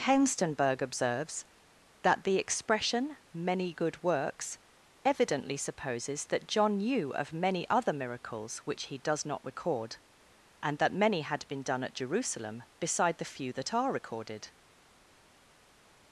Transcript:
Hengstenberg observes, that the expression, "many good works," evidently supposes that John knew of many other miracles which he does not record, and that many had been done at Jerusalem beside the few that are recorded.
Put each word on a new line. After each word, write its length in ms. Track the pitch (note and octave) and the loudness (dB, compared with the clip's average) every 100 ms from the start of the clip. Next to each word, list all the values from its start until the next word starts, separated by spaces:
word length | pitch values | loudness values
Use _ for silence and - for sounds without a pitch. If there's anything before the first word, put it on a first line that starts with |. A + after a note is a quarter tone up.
Hengstenberg 800 | B3 C4+ C4+ - E3+ C#3+ C#3 C3 | 6 6 6 4 0 4 2 2
observes, 640 | C3 - B2+ A#2+ D#3 - - - - - - - | -2 0 0 0 -4 -8 -12 -20 -20 -20 -20 2
that 220 | F#3 - | 4 4
the 140 | - F#3+ | 2 0
expression, 800 | - - - G#3+ - A#3+ C#4+ C#4+ - | 0 -4 2 2 2 0 -2 -8 -12
"many 360 | E3+ F3 F#3 F3+ | -4 0 0 -2
good 300 | D#3+ E3 - | 0 -2 0
works," 560 | F3+ D3 D3+ - - - - - - - | 2 2 0 -4 -10 -10 -16 -20 -20 -2
evidently 520 | - C#4+ B3 D3 C#3 C#3 | 0 2 2 2 0 -4
supposes 680 | - - C#3 A#2+ - C#3+ - | -4 -6 -4 -4 -4 -6 -2
that 200 | F3 D#3 | -2 0
John 300 | G#3+ G#3+ G3+ | 4 4 4
knew 340 | G#3+ C4+ C#3+ | 2 0 0
of 200 | - - | -2 -4
many 380 | D#3+ F#3 F#3 - | 0 0 0 2
other 240 | A#3 A#3+ | 2 2
miracles 640 | D3+ B2+ B2 - A2+ G#2+ - | -2 -4 -6 -8 -8 -8 -8
which 200 | - - | -6 -6
he 120 | - C#3 | -6 -4
does 280 | - D3+ | -2 -2
not 200 | D3 C#3 | -2 -6
record, 520 | C3+ - F3+ C3 A2+ - - _ - - - - | -6 -6 -2 -2 -4 -10 -16 _ -20 -20 -20 -6
and 160 | D3+ D3 | -4 2
that 120 | D#3+ | 2
many 300 | F3+ G#3 F3+ | 4 2 2
had 260 | C#3 D3 - | -2 -4 -4
been 140 | C#3 | -6
done 220 | C3+ B2+ | -2 -2
at 100 | C3 | -2
Jerusalem 720 | - B2+ F#3+ B3+ - A2 A2+ - - | -6 -2 -2 -2 -6 -8 -10 -16 -8
beside 400 | E3+ - F3 E3 | -2 2 2 2
the 120 | - | -8
few 220 | - B2+ | -6 -6
that 220 | B2+ - | -4 -2
are 160 | A#3 C4 | 0 0
recorded. 580 | C#3+ - A#2 A2 G#2+ - - - - - - - - - - - _ - - - - - | -2 -4 -10 -8 -12 -14 -20 -20 -20 -20 -20 -20 -20 -20 -20 -20 _ -20 -20 -20 -20 -20